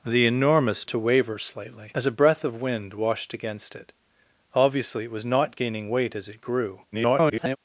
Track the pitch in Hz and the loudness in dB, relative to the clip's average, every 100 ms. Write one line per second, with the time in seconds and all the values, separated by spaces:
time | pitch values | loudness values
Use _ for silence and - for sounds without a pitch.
0 | 117 123 117 123 139 160 123 101 - 120 | 2 4 4 4 4 4 2 -2 -4 -2
1 | 110 131 117 107 - - 101 110 107 143 | 2 2 2 -6 -10 -12 -14 -16 -8 -2
2 | 127 113 147 156 139 113 127 117 101 101 | -2 4 4 4 -4 -4 -4 -4 -6 -2
3 | 113 110 - 113 113 107 - - - _ | -2 -2 -6 -8 -8 -8 -10 -12 -18 _
4 | _ _ _ _ _ 127 135 135 120 113 | _ _ _ _ _ 4 4 2 -4 -6
5 | 117 110 117 127 147 - 120 110 104 123 | -6 -6 0 2 0 -2 -4 -4 -2 -2
6 | 120 107 98 107 - 123 107 95 _ 104 | -2 -4 -10 -12 -4 -2 -2 -8 _ -2
7 | 117 139 156 - - 135 | 2 4 2 0 -4 -4